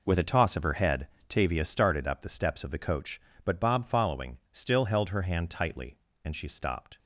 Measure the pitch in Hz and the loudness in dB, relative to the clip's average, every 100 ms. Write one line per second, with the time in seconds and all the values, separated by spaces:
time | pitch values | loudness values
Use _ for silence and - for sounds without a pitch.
0 | - 92 85 127 120 - 80 - 92 67 | 4 2 4 4 4 2 0 2 2 0
1 | 69 _ _ - 92 82 76 - 101 76 | -4 _ _ 2 2 2 0 2 2 2
2 | 71 71 - - 87 - 76 67 - 73 | -2 -6 -6 -2 -2 -2 -8 -6 -4 -4
3 | - - - - - 90 113 127 120 120 | -4 -14 -18 -6 -4 0 0 0 0 0
4 | 104 67 64 62 _ - - 127 117 107 | 0 -2 -8 -12 _ -10 0 2 4 2
5 | 101 101 92 85 85 - 82 64 62 - | 2 -2 -2 -2 -4 -4 -4 -4 -12 -14
6 | _ _ 78 76 76 - 69 62 - - | _ _ -10 -8 -8 -6 -6 -6 -12 -20